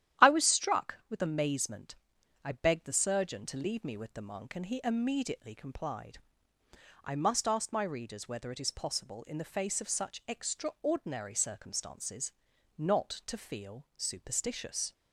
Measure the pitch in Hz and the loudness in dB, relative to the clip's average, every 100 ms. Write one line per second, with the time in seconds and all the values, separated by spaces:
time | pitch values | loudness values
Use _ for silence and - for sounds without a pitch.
0 | _ - 262 311 - - - - - - | _ 10 10 10 4 4 4 2 0 -14
1 | _ 220 170 151 147 139 - 104 - - | _ -2 0 2 2 2 -2 -4 -12 -18
2 | _ _ _ _ 135 127 160 165 - - | _ _ _ _ -8 2 4 4 2 2
3 | 196 196 185 101 113 131 170 226 156 104 | 4 2 0 -4 -6 -4 -4 -2 -4 -6
4 | 113 - 104 101 110 180 180 254 240 226 | -8 -8 -8 -10 -8 -8 -4 -2 0 2
5 | 247 277 247 - 113 107 135 - 156 113 | 2 0 -2 -4 -8 -12 -12 -6 -6 -6
6 | 113 - _ _ _ _ _ - - - | -10 -18 _ _ _ _ _ -20 -20 -14
7 | 139 139 180 240 226 220 - 220 196 135 | -6 2 4 4 2 2 0 -2 -2 -4
8 | 117 107 - 120 123 127 135 - 156 - | -6 -10 -6 -6 -6 -4 -4 -2 -2 -2
9 | 120 107 - 156 160 202 196 - - - | -4 -14 -8 -6 -4 -2 0 -2 0 -2
10 | 190 - - 233 - - 311 - 285 330 | -2 -6 -8 -6 -4 -2 -4 -2 0 0
11 | - 127 104 101 113 104 - - - - | 0 -4 -2 -2 -2 -4 -6 -6 -6 -10
12 | - 104 - _ _ _ _ - 151 202 | -10 -6 -8 _ _ _ _ -4 2 2
13 | - - - 220 - 110 98 113 - - | 2 -10 -8 -10 -8 -8 -8 -12 -16 -6
14 | - - - - - - - - - _ | -4 -4 -4 -2 -2 -6 -6 -4 -4 _
15 | _ | _